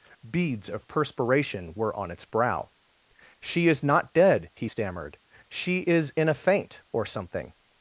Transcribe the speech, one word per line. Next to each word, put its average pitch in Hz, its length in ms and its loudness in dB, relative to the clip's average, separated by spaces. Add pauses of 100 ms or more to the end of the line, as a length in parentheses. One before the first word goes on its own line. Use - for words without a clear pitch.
(260)
Beads 135 400 -2
of 101 200 -8
perspiration 123 880 0
were 107 200 -2
on 98 140 -6
its 87 160 -12
brow. 110 460 -2 (680)
"She - 280 0
is 151 160 2
not 147 320 2
dead," 160 400 6
he 120 120 -6
stammered. 90 540 -6 (320)
"She 180 320 -2
is 165 360 2
in 160 120 2
a 151 60 2
faint - 480 -2 (100)
or 110 140 -2
something. 87 480 -8 (260)